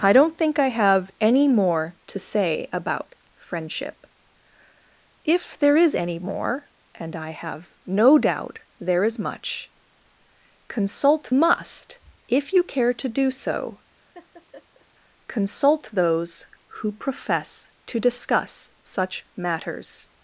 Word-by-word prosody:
I 195 0 +7
don't 310 +5 +6
think 310 -2 0
I 275 -2 +4
have 195 -5 +3
any 255 +7 +5
more 175 - +2
to - - -7
say 190 -4 0
about - - -4 0.2
friendship. 160 -2 -7 1.2
If 345 +1 0
there 290 0 +5
is 330 -2 +5
any 175 -1 -2
more, 200 +10 -5 0.3
and 165 -1 -9
I 160 -1 -7
have 160 +1 -10
no 220 +10 +6
doubt 450 - -2 0.2
there 180 +1 +1
is 225 +2 0
much, - - -5 1.0
consult 280 +8 +2
must, 335 - +2 0.3
if 275 +7 0
you 365 -2 +5
care 250 -7 0
to 260 - -1
do 265 +3 +1
so, 275 - -2 1.4
consult 255 +7 +2
those 170 -2 0 0.2
who 215 -1 -6
profess 265 +6 -3
to 230 - -3
discuss 245 +1 +1
such 185 0 -3
matters. 175 -3 -4
225 Hz, 120 wpm, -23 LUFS, 180-285 Hz, 1.4 s, I